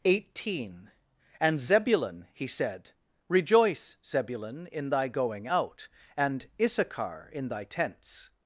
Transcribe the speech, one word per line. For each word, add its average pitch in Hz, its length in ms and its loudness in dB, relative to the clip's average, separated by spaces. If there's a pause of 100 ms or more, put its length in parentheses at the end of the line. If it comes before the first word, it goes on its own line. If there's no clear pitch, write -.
Eighteen 143 840 -2 (520)
And 160 180 2
Zebulun 139 720 2
he 135 140 -6
said: 104 440 -4 (360)
Rejoice, 185 760 4
Zebulun, 120 680 -4
in 143 200 -4
thy 135 180 0
going 113 400 -4
out, 151 420 -2 (260)
And, 139 300 -2 (140)
Issachar, 117 760 0
in 127 160 -6
thy 107 140 -4
tents. - 680 -4 (160)